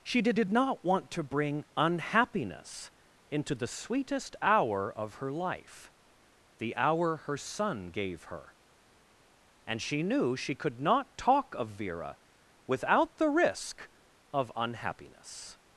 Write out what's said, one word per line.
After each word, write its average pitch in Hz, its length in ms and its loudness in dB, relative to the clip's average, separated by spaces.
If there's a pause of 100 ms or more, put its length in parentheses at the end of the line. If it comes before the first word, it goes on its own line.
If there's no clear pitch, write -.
She - 180 2
did 214 180 4
did 196 180 2
not 254 340 2
want 185 280 2
to 170 100 -2
bring 147 420 -2 (120)
unhappiness 165 1120 0 (380)
into 147 260 -2
the 120 120 -2
sweetest - 760 -4
hour 120 500 4
of 107 220 -6
her 135 180 -6
life, 160 600 -6 (680)
the 113 180 -4
hour 160 400 2
her 143 200 -6
son 135 520 -4
gave 90 360 -4
her; 73 320 -14 (1120)
and 113 140 -4
she 147 220 -2
knew 180 340 2
she - 180 -4
could 131 260 -4
not 226 360 2
talk 269 380 2
of 113 140 -4
Vera 85 500 -6 (480)
without 190 500 4
the 311 120 2
risk - 600 0 (440)
of 131 220 0
unhappiness. - 1040 -6 (180)